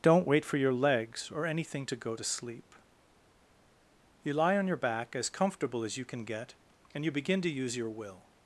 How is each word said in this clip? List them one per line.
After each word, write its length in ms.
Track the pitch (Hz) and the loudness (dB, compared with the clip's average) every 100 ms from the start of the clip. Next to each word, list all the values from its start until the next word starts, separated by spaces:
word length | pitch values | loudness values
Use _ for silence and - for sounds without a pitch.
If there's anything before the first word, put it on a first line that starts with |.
Don't 240 | 160 170 160 | 8 6 6
wait 160 | 147 | 2
for 140 | 147 147 | 2 2
your 160 | 135 | 2
legs 560 | 123 143 123 113 - - | 4 4 4 0 -10 -8
or 140 | 156 | -6
anything 400 | 160 160 151 147 | -4 -4 -4 -8
to 100 | 131 | -6
go 200 | 120 117 | -6 -6
to 80 | 113 | -6
sleep. 500 | 107 - 120 117 - - _ _ _ _ _ _ _ _ _ _ _ _ _ _ | -6 -6 -8 -12 -18 -20 _ _ _ _ _ _ _ _ _ _ _ _ _ _
You 100 | 151 | -4
lie 240 | 147 165 202 | 2 4 4
on 100 | 190 | 2
your 100 | 151 | 0
back 380 | 127 113 120 | 0 -2 -4
as 140 | 131 117 | -4 -6
comfortable 540 | - 190 - 127 117 | 0 0 0 -2 -2
as 120 | 110 | -4
you 100 | 135 | -6
can 200 | 123 123 | -8 -8
get, 300 | 110 110 127 - _ _ _ | -6 -8 -8 -18 _ _ _
and 100 | 143 | -4
you 60 | 156 | -2
begin 300 | 147 143 190 | -2 0 0
to 60 | 175 | 0
use 280 | 139 127 120 | -2 -4 -4
your 140 | 113 | -6
will. 400 | 110 104 92 _ _ | -6 -12 -14 _ _